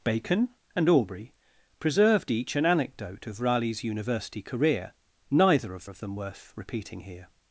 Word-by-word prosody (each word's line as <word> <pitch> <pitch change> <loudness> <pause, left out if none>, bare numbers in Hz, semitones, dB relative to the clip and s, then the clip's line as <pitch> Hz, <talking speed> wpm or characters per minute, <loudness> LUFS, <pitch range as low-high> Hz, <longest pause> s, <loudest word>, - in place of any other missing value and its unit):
Bacon 175 - 0 0.3
and 170 -1 +3
Aubrey 110 - +2 0.5
preserved 205 - +4
each 120 +4 -2
an 145 +2 +2
anecdote 140 - -1
of 110 +1 -10
Raleigh's 120 -3 0
university 110 -1 -4
career, 140 +9 -1 0.4
neither 145 - +4
of 95 0 -13
of 95 -1 -15
them 100 -2 -8
worth 100 -1 -10
repeating - - -9
here. 90 -1 -15
120 Hz, 145 wpm, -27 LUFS, 105-155 Hz, 0.5 s, preserved